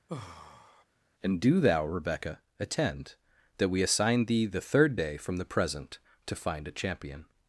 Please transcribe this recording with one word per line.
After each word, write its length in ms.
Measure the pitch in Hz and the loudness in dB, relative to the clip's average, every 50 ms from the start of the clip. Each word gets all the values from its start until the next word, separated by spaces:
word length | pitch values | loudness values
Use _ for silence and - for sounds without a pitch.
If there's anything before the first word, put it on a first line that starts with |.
| _ _ 170 131 104 - - - - - - - - - - - _ _ _ _ _ _ _ _ - | _ _ -12 -12 -12 -14 -18 -20 -20 -20 -20 -20 -20 -20 -20 -20 _ _ _ _ _ _ _ _ -2
And 160 | 95 95 87 | -2 0 2
do 200 | 95 123 170 190 | 4 4 4 6
thou, 260 | 156 104 82 80 76 | 6 4 4 4 0
Rebecca, 540 | 76 85 90 76 87 80 76 - 85 76 - _ _ _ _ | -2 -4 -4 -2 -2 -4 -4 -6 -10 -10 -10 _ _ _ _
attend, 560 | - - - - 156 101 71 69 67 - - _ _ _ _ _ _ _ _ | -8 -4 -2 -2 -2 -2 -2 -6 -12 -14 -16 _ _ _ _ _ _ _ _
that 120 | - 101 92 | 0 0 2
we 120 | 92 92 | 4 2
assign 440 | 92 90 - - 104 113 120 123 117 | 2 2 2 2 4 4 4 2 2
thee 200 | 110 117 113 113 | 2 2 2 2
the 160 | 104 92 90 | 0 -2 -4
third 340 | - - - 139 156 156 120 | -4 2 4 6 6 6 4
day 240 | 92 80 76 73 | -2 -2 -4 -4
from 200 | 73 - - 92 | -8 -6 -4 -4
the 80 | 90 90 | -4 -6
present 540 | - - 110 92 78 73 73 67 - - - _ _ _ _ _ | -2 0 0 0 0 -2 -8 -10 -14 -16 -20 _ _ _ _ _
to 100 | - 104 | -8 -8
find 320 | - - 98 80 76 73 | -4 -4 -4 -4 -4 -6
a 60 | - 78 | -8 -8
champion." 520 | - - 95 87 - - 71 69 73 76 _ _ _ _ | -4 -4 -4 -4 -4 -8 -12 -12 -12 -16 _ _ _ _